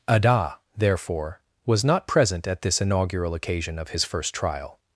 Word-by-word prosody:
Ada, 115 Hz, +2 st, +4 dB, 0.2 s
therefore, 90 Hz, -7 st, -1 dB, 0.2 s
was 110 Hz, -3 st, +3 dB
not 160 Hz, +7 st, +3 dB
present 95 Hz, -8 st, +3 dB
at 95 Hz, -1 st, -4 dB
this 95 Hz, -1 st, +2 dB
inaugural 95 Hz, -3 st, 0 dB
occasion 85 Hz, -1 st, -4 dB
of 80 Hz, -, -9 dB
his -, -, +1 dB
first -, -, -4 dB
trial. -, -, -5 dB
95 Hz, 160 wpm, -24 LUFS, 85-110 Hz, 0.2 s, Ada